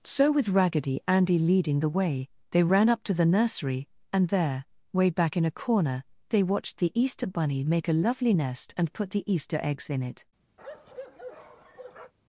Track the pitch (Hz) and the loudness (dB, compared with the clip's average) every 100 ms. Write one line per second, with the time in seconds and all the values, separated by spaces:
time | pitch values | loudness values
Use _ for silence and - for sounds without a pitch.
0 | - - 285 294 208 190 185 156 139 131 | -2 2 4 2 2 2 2 0 -2 -4
1 | - 185 185 175 165 190 156 143 151 170 | 0 2 4 2 4 2 2 0 0 -2
2 | 185 135 131 - _ 175 170 190 220 233 | -2 -4 -8 -16 _ 2 4 4 4 2
3 | - 175 165 190 233 - 139 131 139 - | -2 2 4 4 2 -2 -4 -6 -8 -20
4 | - 190 175 196 156 131 - - _ 185 | -4 0 2 2 0 -2 -10 -20 _ 0
5 | 185 165 165 - 160 - - 220 147 127 | 2 2 0 2 -2 -2 -2 0 0 -4
6 | - - _ 214 185 196 - - 175 233 | -10 -20 _ 0 0 -2 -4 -2 -2 0
7 | 254 - 190 185 151 135 143 165 - 160 | -2 -2 -4 -2 -2 -2 0 0 0 0
8 | 202 254 240 185 135 127 - - 165 - | 0 0 0 2 0 -4 -8 -4 -4 -4
9 | 190 208 - 175 - 160 151 139 - 139 | -4 -4 -2 -2 -2 -4 -2 -4 -4 -4
10 | 127 - - _ _ _ - 605 - - | -6 -10 -20 _ _ _ -20 -20 -18 -18
11 | 539 - 494 605 - - - - 494 - | -18 -16 -18 -18 -20 -20 -20 -20 -20 -20
12 | 494 _ _ | -20 _ _